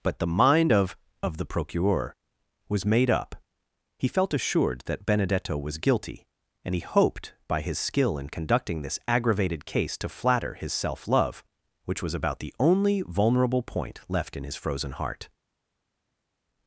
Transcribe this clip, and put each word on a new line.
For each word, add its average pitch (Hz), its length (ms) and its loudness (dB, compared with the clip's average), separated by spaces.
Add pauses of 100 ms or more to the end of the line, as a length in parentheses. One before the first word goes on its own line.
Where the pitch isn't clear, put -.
But - 160 0
the 90 80 2
mind 131 460 4
of 98 240 4 (260)
of 82 160 -4
the 82 80 -4
procureur 85 680 0 (560)
was 104 160 0
made 123 240 4
up; 73 260 0 (640)
he 127 100 0
felt 190 260 0
assured 101 520 -2
that - 200 -4
Benedetto 95 520 0
was 73 200 -6
guilty, 92 480 -2 (380)
and 92 100 -2
he 87 60 0
hoped - 540 0 (160)
by 78 100 0
his 78 180 -4
skill 110 400 0
in 69 120 -8
conducting 82 520 -2
this 69 160 -6 (120)
aggravated 104 560 0
case - 320 -2
to - 100 -6
flatter 117 460 -2
his - 180 -8
self - 340 -4
love, 101 380 0 (400)
which 92 180 -4
was 82 120 -2
about 76 260 -4
the 73 220 -10
only 196 400 4
vulnerable 120 600 2
point 71 460 -6
left 87 300 -2
in 69 80 -6
his 71 100 -8
frozen 69 360 -4
heart. 65 360 -6 (1400)